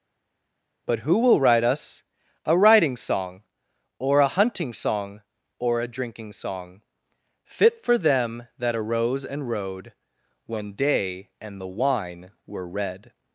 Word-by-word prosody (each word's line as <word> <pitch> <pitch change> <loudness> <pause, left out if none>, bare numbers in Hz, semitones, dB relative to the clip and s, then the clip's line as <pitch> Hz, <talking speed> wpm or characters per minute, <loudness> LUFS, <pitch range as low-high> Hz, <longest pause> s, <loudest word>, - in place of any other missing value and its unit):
But 115 -2 -1
who 165 - +2
will 240 -7 +5
write 120 -3 +5
us 130 +5 -1 0.4
a 165 +3 +4
riding 200 - +7
song, 95 -5 -3 0.6
Or 140 +3 +2
a 140 - +6
hunting 185 - 0
song 105 -1 -3 0.4
or 120 -1 0
a 120 - -3
drinking 115 -3 -8
song, 95 +1 -8 0.6
Fit 460 0 +3
for 240 - +3
them 120 - 0
that 120 -2 -1
arose 115 +4 -1
and 140 0 -6
rode 95 -4 -6 0.5
When 105 -3 -6
day 95 -8 -1
and 100 -3 -11
the 95 - -7
wine 95 -5 -2
were 90 -1 -8
red? 95 +1 -6
115 Hz, 135 wpm, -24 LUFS, 100-140 Hz, 0.6 s, riding